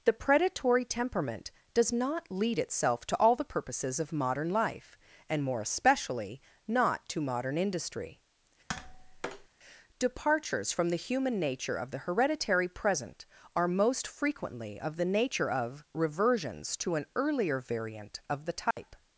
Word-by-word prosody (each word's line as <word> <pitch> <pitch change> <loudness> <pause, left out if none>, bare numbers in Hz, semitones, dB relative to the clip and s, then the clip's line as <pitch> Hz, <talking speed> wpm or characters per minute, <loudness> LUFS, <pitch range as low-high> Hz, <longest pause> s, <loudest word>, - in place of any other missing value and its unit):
The 465 - +6
predatory 280 - +4
temperament 240 +1 -3 0.2
does 235 0 +5
not 275 +8 -1
lead 220 +5 0
itself 120 -1 +1
to - - 0
all 225 +2 +8
the 300 - -4
purposes 130 - -3
of 160 0 -3
modern 145 +1 -1
life, 220 +4 -1 0.3
and 155 -2 0
more 130 -4 -1
especially 125 - +2 0.3
not 245 +2 +2
to 165 - -2
modern 130 0 -2
industry. 180 -1 -3 1.8
Departures 300 +5 +1
from 175 -1 +1
the 175 - +1
human 250 +5 -1
nature 135 -6 -2
of 125 - -6
the 135 - -5
hereditary 200 - +2
present 185 0 -2 0.3
are 175 +1 +3
most 205 +8 +2
frequently 120 - -4
of 155 0 -5
the 175 - +1
nature 210 +8 +1
of 135 +6 -3
reversions 190 +10 +1
to 175 -4 -1
an 150 - -2
earlier 245 - +1
variant 110 -4 -7
of 145 +1 -3
the 170 - -3
type. 230 +6 -3
180 Hz, 140 wpm, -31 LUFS, -, 1.8 s, all